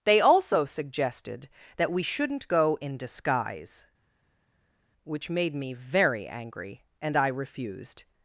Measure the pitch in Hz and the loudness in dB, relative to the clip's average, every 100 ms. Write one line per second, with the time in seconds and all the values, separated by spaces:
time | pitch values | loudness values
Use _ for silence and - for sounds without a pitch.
0 | - 214 202 370 - 180 143 - 147 131 | 6 6 8 6 4 2 2 -4 -4 -2
1 | 131 - - 110 139 _ - - 170 180 | -2 -2 -8 -12 -14 _ -20 -4 -2 0
2 | 170 - 285 277 - 170 156 151 143 131 | -2 -2 -2 -4 0 2 4 2 -6 -8
3 | 127 - - 127 107 92 78 - - _ | -4 -2 0 0 0 -8 -8 -8 -10 _
4 | _ _ _ _ _ _ _ _ _ _ | _ _ _ _ _ _ _ _ _ _
5 | - 151 - 170 170 143 131 123 127 175 | -8 -6 -2 0 0 -2 -6 -10 0 4
6 | 170 113 76 113 117 - 95 110 _ _ | 4 2 -6 -10 -10 -10 -12 -14 _ _
7 | 151 147 139 131 135 - 117 95 110 - | 0 2 2 0 -8 -8 -8 -8 -10 -10
8 | - _ | -14 _